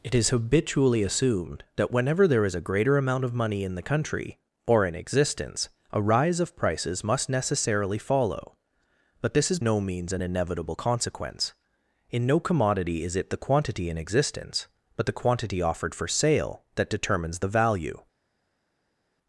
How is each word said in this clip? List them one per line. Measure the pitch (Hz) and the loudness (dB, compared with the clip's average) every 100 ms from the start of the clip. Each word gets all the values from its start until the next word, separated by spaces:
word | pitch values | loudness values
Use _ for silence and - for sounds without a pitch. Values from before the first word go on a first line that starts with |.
It | - | 2
is | 120 113 | 2 2
habitually | 123 113 147 - 147 135 113 | 0 4 2 2 2 4 4
assumed | 95 - 131 101 78 71 - | 0 0 0 0 -4 -10 -8
that | - 104 | -2 0
whenever | 123 127 165 196 | 0 0 4 4
there | 120 | 4
is | 101 | 2
a | 87 | 0
greater | 78 95 113 143 | -2 0 2 2
amount | 131 131 | 2 -2
of | 127 | -2
money | 120 110 101 | -2 -2 -2
in | 95 | -4
the | 92 | -6
country, | - 147 147 - - - _ _ | -2 -2 -2 -6 -8 -14 _ _
or | - 113 | 2 4
in | 92 | 4
existence, | 82 - 131 147 - 65 - - _ _ | -2 -2 0 0 -2 -6 -6 -8 _ _
a | 110 | 0
rise | 104 113 160 170 | 2 4 2 0
of | 170 - | -4 -2
prices | 101 80 - 92 | -2 0 -4 -4
must | 104 127 - | -2 -2 0
necessarily | 131 - 147 - 104 98 107 | -2 -2 -2 0 0 0 -4
follow. | - 139 113 - - _ _ _ _ _ _ _ | -2 0 0 -4 -10 _ _ _ _ _ _ _
But | 117 | 0
this | 147 - | 2 2
is | 180 | 0
no | 113 107 | 2 2
means | 95 90 87 | 0 -4 -4
an | 92 | -2
inevitable | 90 90 87 85 80 | 0 0 0 -2 -4
consequence. | 80 - - - - 67 - - _ _ _ _ _ _ | -4 -2 0 -2 -6 -10 -6 -8 _ _ _ _ _ _
In | 120 123 | -2 2
no | 156 | 2
commodity | - 170 104 95 87 82 | 2 2 4 2 0 -2
is | 85 92 | -2 -2
it | - | -2
the | 95 | -6
quantity | - 139 147 101 85 | 2 2 2 -4 -4
in | 82 | -4
existence, | 80 110 143 - - - - _ _ - | 0 0 0 -6 -8 -8 -8 _ _ -4
but | 110 | -4
the | |
quantity | - 120 120 101 92 | 0 0 0 -2 0
offered | 85 80 85 | 0 0 -6
for | - 87 | -4 -4
sale, | - 151 135 57 - _ | 0 2 2 0 -8 _
that | - 98 | -4 -2
determines | 104 - 92 82 85 | -2 0 -2 -2 -4
the | 98 | 0
value. | 113 113 101 73 - _ _ _ _ _ _ _ _ _ _ _ _ | 2 2 0 -4 -8 _ _ _ _ _ _ _ _ _ _ _ _